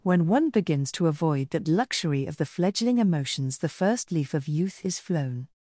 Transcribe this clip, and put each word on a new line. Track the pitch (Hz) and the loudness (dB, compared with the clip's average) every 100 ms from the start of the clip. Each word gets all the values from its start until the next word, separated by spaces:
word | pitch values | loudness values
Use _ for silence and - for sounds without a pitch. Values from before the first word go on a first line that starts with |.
When | 185 180 | 4 4
one | 165 247 320 | 4 4 4
begins | 226 175 143 139 | 2 0 0 -2
to | - 170 | 0 0
avoid | 147 165 143 135 | 2 0 0 -2
that | 160 147 | -4 0
luxury | 175 254 - 165 139 135 | 0 0 -2 0 0 -2
of | 156 | -4
the | - | -4
fledgling | - 180 - 233 240 | 0 -2 0 0 2
emotions, | 214 156 135 - 135 - | 2 2 -2 -4 -4 -4
the | 165 | -6
first | - 190 240 - | 0 0 0 -2
leaf | 170 139 | -2 -2
of | 156 139 | -4 -2
youth | 151 185 - 190 | -2 -2 -4 -8
is | - | -8
flown. | - 170 131 123 131 _ | -4 -2 -2 -6 -10 _